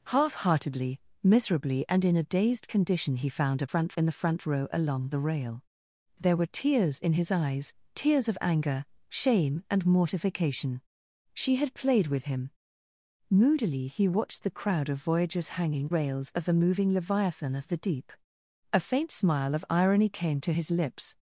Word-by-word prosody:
Half 295 +4 +2
heartedly, 140 -6 -1 0.2
miserably 165 - +3
and 185 +1 +2
in 175 -2 +4
a 165 - +1
dazed 210 +9 0
condition 180 -9 +1
he 140 +3 -2
found 135 0 -1
a 140 - -2
front 170 +2 -2
in 165 -2 0
the 160 -3 -2
front 165 -1 -2
row 140 -2 -1
along 135 -5 -1
the 145 +1 -3
rail. 140 -5 -3 0.6
There 180 -2 +3
were 170 0 +1
tears 215 - +1
in 165 -2 +1
his 170 +2 +1
eyes, 140 -6 -1 0.2
tears 285 -5 +2
of 210 -4 -1
anger, 150 -5 0 0.2
shame 170 - +1
and 195 -3 +1
mortification. 170 -7 +1 0.5
She 260 -1 +2
had 275 0 -2
played 245 - +2
with 140 -1 -3
him! 130 -1 -4 0.8
Moodily 205 - +3
he 190 +9 0
watched 200 +5 -2
the 200 - -4
crowd 170 -8 -1
of 140 -1 -2
voyagers 170 +3 0
hanging 150 -4 -2
rails 140 -5 -2
of 175 -2 -4
the 175 - +1
moving 185 +3 +3
leviathan 185 -7 -1
of 135 +2 -7
the 175 - -2
deep. 160 -6 -5 0.6
A 190 - +5
faint 270 - -2
smile 145 -7 +1
of 155 - -3
irony 195 +5 +4
came 170 -7 -2
to 165 - -1
his 165 +1 -1
lips. 170 -7 -2
170 Hz, 170 wpm, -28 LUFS, 140-190 Hz, 0.8 s, A